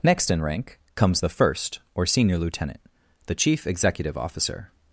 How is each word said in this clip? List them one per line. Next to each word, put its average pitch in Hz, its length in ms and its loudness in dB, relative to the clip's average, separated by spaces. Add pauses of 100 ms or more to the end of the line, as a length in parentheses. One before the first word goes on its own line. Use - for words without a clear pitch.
Next 175 280 2
in 82 100 2
rank 78 380 -4 (160)
comes 92 260 4
the 85 100 -2
First - 520 0 (120)
or 92 140 0
Senior 98 320 2
Lieutenant, 82 400 -4 (480)
the - 80 -4
chief - 320 0
executive 85 500 -2
officer. - 540 -6 (220)